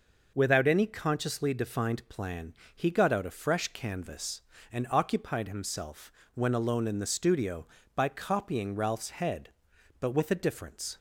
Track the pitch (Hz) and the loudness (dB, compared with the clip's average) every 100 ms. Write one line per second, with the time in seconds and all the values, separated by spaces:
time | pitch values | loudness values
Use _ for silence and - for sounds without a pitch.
0 | _ _ _ 135 135 135 135 170 214 - | _ _ _ 2 6 8 8 6 2 0
1 | 156 151 151 - 143 127 120 - 113 117 | 0 0 -2 -2 -2 0 -2 0 0 0
2 | - - 92 87 82 - - - 170 175 | -4 -6 -4 -4 -8 -14 -20 -2 0 4
3 | 185 110 90 - - 170 - - 110 92 | 4 4 -2 -4 0 0 -2 -6 -6 -6
4 | 85 71 - - _ - - 120 123 135 | -8 -8 -8 -10 _ -20 -10 -6 2 2
5 | 165 220 - 127 95 101 95 - 78 - | 2 -2 -2 -4 -4 -6 -6 -6 -8 -12
6 | - - - - 123 123 117 120 110 101 | -20 -20 -16 -2 2 2 2 0 0 -2
7 | 101 - 170 170 98 85 - - _ - | -2 0 2 2 0 -4 -12 -20 _ -2
8 | 139 - - 196 - 135 101 101 107 113 | -2 -2 -2 -2 0 -4 -2 -2 -2 -2
9 | - - 175 85 69 _ _ _ - _ | -6 -4 -4 -4 -10 _ _ _ -20 _
10 | 127 135 156 185 160 - - - - - | 0 0 0 0 -2 -4 -14 -10 -10 -10